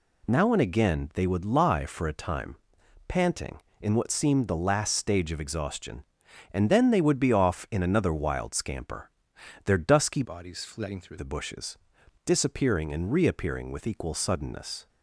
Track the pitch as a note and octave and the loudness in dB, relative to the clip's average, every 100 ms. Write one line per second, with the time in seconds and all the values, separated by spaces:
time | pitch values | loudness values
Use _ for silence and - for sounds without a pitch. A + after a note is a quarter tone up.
0 | _ _ - B2+ A3 G#3+ G#2+ F#2+ G#2+ D2+ | _ _ 0 2 4 4 2 4 2 2
1 | C#2+ - F#2 F2+ G2 C3+ E3+ E2 C#2 - | -2 -2 0 0 0 2 4 2 -2 -4
2 | D#2+ - - D2 G1+ - _ _ _ - | -6 -4 -6 -6 -6 -16 _ _ _ -20
3 | - F3+ F3 D#3+ - - _ _ G#2 A2 | -4 0 0 0 -10 -12 _ _ 0 0
4 | - - D3 C#3 G#2 E2 F#2 G2+ G#2+ - | 0 0 4 4 2 0 0 0 0 -2
5 | - G2+ E2 D#2+ D2 D#2+ C#2+ - - B1 | 2 0 0 -4 -4 -4 -6 -8 -12 -14
6 | - _ _ - - G2 G#2 G#3 B3+ G#3+ | -16 _ _ -20 -6 0 4 6 6 4
7 | D3+ C3+ B2+ G#2+ F#2 - - F#2+ F2 G#2+ | 4 4 4 6 4 2 -4 -2 2 2
8 | F#2 D#2 D2 C2+ A1+ - - C2+ A#1+ - | 2 0 -2 -2 -4 -6 -6 -8 -8 -12
9 | - _ _ _ - - - F#2+ D#2 D3 | -14 _ _ _ -20 -8 0 2 6 4
10 | - D3 A#2 E2+ F2 F2 - - G2+ G2 | 4 -4 -6 -10 -14 -14 -14 -8 -8 -8
11 | - D#2+ C#2 D2 - - - - _ _ | -12 -14 -8 -6 -8 -10 -12 -14 _ _
12 | - _ - F3 F3 - C3+ F2+ D#2 D2 | -20 _ -2 0 0 0 2 2 0 -4
13 | F2+ D#3+ D3 - D#2+ B1+ B1+ C2 - - | 0 2 2 0 -4 -6 -8 -8 -8 -6
14 | E2+ D2 - F2 C#2 G1+ - - - _ | -6 -4 -2 -2 -4 -8 -12 -14 -14 _